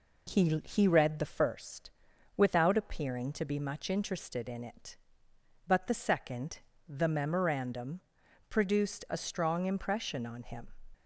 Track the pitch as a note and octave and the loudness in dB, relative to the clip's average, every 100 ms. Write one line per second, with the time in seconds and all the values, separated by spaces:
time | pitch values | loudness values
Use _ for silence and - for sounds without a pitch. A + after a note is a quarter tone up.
0 | _ _ - G#3 E3+ D#3 - - G3+ E3 | _ _ 0 2 4 2 -2 2 6 8
1 | D3+ D#3 D3 - C#3 - - - - _ | 6 2 -6 2 0 0 -14 -16 -18 _
2 | _ _ - - G3+ E3+ E3 G#3 - - | _ _ -12 2 4 6 4 4 0 -4
3 | C#3 B2 B2+ - D3 C#3+ C#3+ D3 - F#3+ | -2 -2 -4 -4 -2 -2 -2 -4 -2 -2
4 | G3+ F3+ - B2 A#2+ A#2+ A#2+ - - - | -2 -6 -4 -6 -4 -8 -10 -14 -20 -20
5 | _ _ - - _ _ - F#3 - A#3 | _ _ -20 -20 _ _ 0 0 2 -4
6 | - E3 - B2 C#3+ - _ _ - C#3+ | 0 -2 -2 -6 -6 -8 _ _ -14 -2
7 | E3 D#3 D3 F3 F3+ C#3 B2+ B2 B2 F3+ | 0 2 0 0 0 0 -4 -6 -8 -10
8 | _ _ _ _ _ A3 F#3+ G#3 G#3 - | _ _ _ _ _ 0 2 2 0 -4
9 | - E3+ - - E3 E3+ F#3 G3 - G#3+ | -8 -6 -6 -2 0 0 0 -2 -2 -2
10 | - C3+ A#2 A#2+ A#2 A#2 - - - - | -2 -6 -6 -8 -10 -10 -10 -14 -16 -18